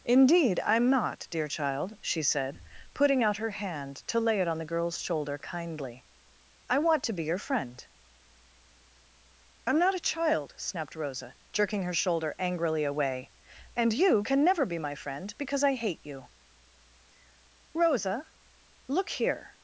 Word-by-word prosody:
"Indeed 260 - +6
I'm 230 +3 +4
not, 265 -3 +1
dear 160 -3 -2
child," 145 +7 -3
she 160 -4 -1
said, 140 -1 +1 0.4
putting 275 -3 +4
out 210 -1 +2
her 225 +1 -3
hand 160 -10 -6
to 230 - +1
lay 225 -3 +2
it 180 - +1
on 165 -1 0
the 165 - -5
girl's 170 +1 -2
shoulder 150 -4 -2
kindly. 150 -6 -8 0.6
"I 255 - +4
want 315 -2 +3
to 225 - -1
be 165 -4 -4
your 165 +3 0
friend." 200 - -4 1.8
"I'm - - +4
not 370 +3 +4
a 355 - -2
child!" 315 - 0
snapped 160 -4 -5
Rosa, 130 -5 -6 0.2
jerking 210 -1 +1
her 180 0 -3
shoulder 165 -3 +1
angrily 170 -4 0
away; 140 -3 -2 0.4
"and 230 -1 +3
you 240 - +4
can 270 +5 +3
never 345 -6 +4
be 170 -4 -4
my 145 -2 -4
friend, 145 +9 -7
because 280 0 -2
I 275 -1 +5
hate 220 - -4
you!" 135 -3 -11 1.5
"Rosa, 285 - +1 0.6
look 375 +8 0
here!" - - -2
185 Hz, 155 wpm, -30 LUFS, -, 1.8 s, Indeed